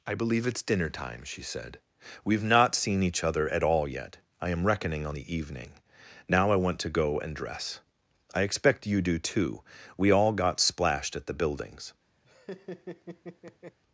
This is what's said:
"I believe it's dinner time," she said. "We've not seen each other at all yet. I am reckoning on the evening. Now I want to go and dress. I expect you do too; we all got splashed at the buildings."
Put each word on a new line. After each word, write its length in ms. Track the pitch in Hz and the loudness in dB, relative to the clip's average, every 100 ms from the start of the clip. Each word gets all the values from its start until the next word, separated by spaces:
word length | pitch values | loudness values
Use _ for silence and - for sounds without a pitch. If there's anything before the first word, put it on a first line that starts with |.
| - | -6
"I 80 | |
believe 320 | 104 117 113 120 | -2 0 0 0
it's 160 | 120 | -4
dinner 260 | - 98 80 | -2 0 0
time," 340 | - 65 58 | -4 -10 -10
she 200 | 62 - | -12 -12
said. 340 | 62 - 58 - _ _ - - | -10 -10 -10 -16 _ _ -20 -8
"We've 180 | - 107 | 0 0
not 300 | 107 117 120 | 6 6 6
seen 300 | - - 95 | 2 0 2
each 200 | 92 87 | 2 2
other 240 | 82 78 76 | 0 0 0
at 120 | 85 | 2
all 260 | 78 80 73 | 4 2 0
yet. 300 | 65 - - _ _ | -6 -10 -16 _ _
I 80 | 87 | -4
am 160 | 85 | 0
reckoning 400 | 95 107 85 78 | 2 2 0 -2
on 100 | 76 | -4
the 220 | 73 - | -8 -6
evening. 380 | 82 76 67 - - _ - - - - | -6 -6 -10 -12 -18 _ -20 -20 -20 0
Now 240 | 92 98 | 2 4
I 40 | 101 | 4
want 220 | 92 85 | 2 0
to 100 | 87 | -2
go 280 | 80 76 76 | 0 0 0
and 160 | 78 | -4
dress. 460 | 71 62 - - - _ _ _ _ _ | -8 -8 -8 -10 -12 _ _ _ _ _
I 100 | - | -2
expect 440 | 98 - 143 - 104 | -2 4 2 2 0
you 140 | 101 | 0
do 160 | 90 82 | 2 -2
too; 460 | - 113 76 55 - - - - | -2 -2 -2 -4 -16 -20 -20 0
we 160 | 98 | 4
all 180 | 98 107 | 6 4
got 300 | 101 90 - | 2 0 2
splashed 560 | - - 87 71 - 73 | -2 2 0 0 -4 -8
at 100 | - | -8
the 80 | |
buildings." 600 | 71 80 71 50 - - _ _ _ _ _ - 185 - 185 - 175 - 165 180 175 165 _ 170 _ _ | -2 -2 -2 -10 -14 -18 _ _ _ _ _ -16 -14 -14 -14 -14 -14 -16 -16 -18 -18 -20 _ -20 _ _